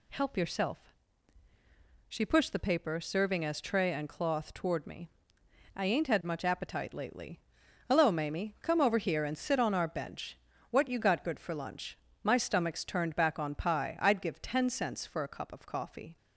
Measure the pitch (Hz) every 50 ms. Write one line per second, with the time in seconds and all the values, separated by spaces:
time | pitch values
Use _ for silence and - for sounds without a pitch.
0 | _ _ - - 277 269 - 190 175 - - - 190 135 - - _ - _ _
1 | _ _ _ _ _ _ _ - - _ _ _ _ _ - _ - _ - -
2 | _ _ - - 220 - - 320 - - - 180 - 208 175 165 - 160 156 170
3 | - - - 196 196 190 190 175 160 151 147 - - - - 196 185 180 156 143
4 | 151 143 - - 175 160 160 151 156 - - - - 180 175 160 - - 156 -
5 | 175 - _ _ _ _ _ _ _ _ _ - - - - - 196 190 220 294
6 | 320 - 233 190 170 170 170 165 - 180 180 - 180 - - 151 131 - - 147
7 | 139 90 - - 82 - 170 - _ _ _ _ _ - - _ - - 254 311
8 | 311 226 175 160 156 147 151 165 208 214 - - - - 330 330 294 240 220 220
9 | - 214 160 151 151 147 156 - - - 277 269 240 214 196 185 170 160 - 147
10 | 123 - - - - - - _ _ _ _ _ _ _ - 262 294 - 247 233
11 | 208 208 175 - - 175 151 - - - 160 147 135 107 - - - - - _
12 | _ _ _ _ - 202 233 247 - - - 180 170 165 160 - - - - 180
13 | 170 165 151 - 165 156 - - 151 143 147 - - 175 165 147 131 - - -
14 | - 196 208 185 - 165 151 - - - - 254 254 254 - - 180 135 117 -
15 | - - - 160 143 - - - - - - 139 - - - 139 123 - - -
16 | - 165 170 _ _ _ _